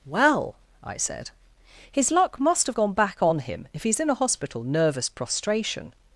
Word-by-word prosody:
"Well," 250 Hz, -, +3 dB, 0.3 s
I -, -, -11 dB
said, -, -, -3 dB, 0.6 s
"his 280 Hz, +1 st, +2 dB
luck 360 Hz, -5 st, +2 dB
must 330 Hz, 0 st, +3 dB
have 260 Hz, -2 st, -5 dB
gone 210 Hz, -4 st, +1 dB
back 205 Hz, -1 st, 0 dB
on 160 Hz, -2 st, +4 dB
him 130 Hz, 0 st, -10 dB
if 155 Hz, -, -11 dB
he's 225 Hz, +3 st, +1 dB
in 315 Hz, -1 st, -1 dB
a 280 Hz, -, +3 dB
hospital 140 Hz, -, -2 dB
nervous 140 Hz, -2 st, 0 dB
prostration." 210 Hz, -, -3 dB
210 Hz, 175 wpm, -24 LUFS, -, 0.6 s, on